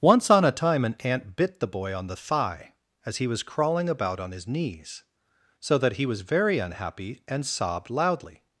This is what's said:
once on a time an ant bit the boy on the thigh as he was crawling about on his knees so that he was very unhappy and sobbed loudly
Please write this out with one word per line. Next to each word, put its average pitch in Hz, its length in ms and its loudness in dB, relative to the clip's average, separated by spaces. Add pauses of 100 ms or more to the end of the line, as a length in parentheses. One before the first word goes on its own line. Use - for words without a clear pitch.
once 220 280 8
on 196 120 8
a 147 80 6
time 160 320 2
an 113 180 0
ant 127 340 -2
bit 185 240 -2
the - 80 0
boy 95 260 -4
on 92 140 -6
the 92 80 -6
thigh 107 580 -4 (320)
as 113 120 -6
he 131 100 -2
was 117 160 -2
crawling 165 440 0
about 98 320 -2
on 92 120 -6
his 90 160 -10
knees 120 560 -6 (560)
so - 180 2
that 123 200 2
he 139 100 -2
was 107 140 -2
very 180 360 0
unhappy 92 680 -6
and 139 180 -4
sobbed 87 460 -4
loudly 160 500 -2 (180)